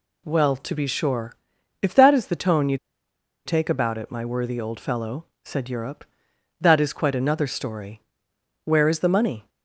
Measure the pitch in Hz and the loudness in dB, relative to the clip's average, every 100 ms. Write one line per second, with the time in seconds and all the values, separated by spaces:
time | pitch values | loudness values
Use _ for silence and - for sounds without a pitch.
0 | _ _ 160 160 147 131 - 147 139 - | _ _ -2 2 2 0 -4 -4 -4 -2
1 | 147 127 117 - _ _ _ _ 185 - | -2 -2 -6 -14 _ _ _ _ 2 8
2 | 269 285 - 170 185 156 143 135 _ _ | 8 6 -2 -2 2 2 2 -2 _ _
3 | _ _ _ _ - 160 156 131 117 110 | _ _ _ _ -2 -2 0 0 0 -2
4 | 104 117 120 123 120 120 110 113 - 120 | -6 -6 -4 -4 -2 -4 -6 -6 -4 -4
5 | 113 135 - _ - 143 123 120 117 147 | -4 -8 -10 _ -8 -6 -4 -6 -6 -10
6 | - _ _ _ _ _ 170 151 147 - | -20 _ _ _ _ _ 4 4 2 0
7 | 143 131 135 160 139 - 120 110 101 107 | -2 0 -2 -2 -4 -4 -8 -8 -10 -14
8 | _ _ _ _ _ _ - 156 151 160 | _ _ _ _ _ _ -2 2 2 2
9 | 175 190 233 113 _ _ | 2 2 0 -4 _ _